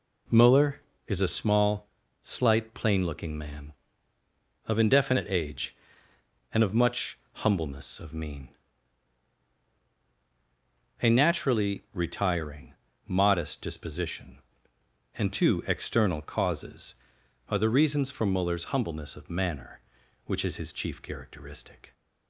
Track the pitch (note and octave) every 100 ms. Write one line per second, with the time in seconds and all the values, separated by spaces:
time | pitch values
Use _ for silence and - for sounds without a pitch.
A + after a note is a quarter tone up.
0 | _ _ _ A2+ A#2+ C3 C#3+ - _ _
1 | - F#2+ F#2 - G#2+ G#2 G#2 G#2 _ _
2 | _ _ - - B2 A2 A2+ - A2+ G2
3 | F2 D2+ E2 D#2 D2+ D2 D2 - _ _
4 | _ _ _ _ _ _ - A2 A2 C3+
5 | - B2+ F2+ F#2 D2+ C#2+ - _ _ _
6 | _ _ _ _ _ A2 G#2 A2 A#2+ -
7 | - - _ - A2 F#2+ D#2 C#2 - -
8 | D2+ D#2 D#2 C#2+ C2 _ _ _ _ _
9 | _ _ _ _ _ _ _ _ _ _
10 | _ _ _ _ _ _ _ _ _ _
11 | A#2+ A#2 D#3 E3+ C#3 A2+ G2+ G2+ _ F#2
12 | E2+ - G2 F2 D#2 D2 C#2 - _ _
13 | - F#2 G2+ F#2 D2+ - F2 - E2 D2+
14 | E2+ - C2+ C2 _ _ _ _ _ _
15 | _ - G2 - F3 F2+ - F2+ - A#2
16 | G#2 D#2 - - F#2 D#2+ D2+ - - -
17 | _ _ _ _ - G#2 A2 B2 D#3 C#3+
18 | C3 - G#2 F#2+ F2 F2 - C#3 F#2 D#2
19 | D2 - - F2 F#2 D2 - - _ _
20 | _ _ - F#2+ F#2 - D#2+ - E2+ D2+
21 | - D2+ C2 D2 C#2+ - - - - _
22 | _ _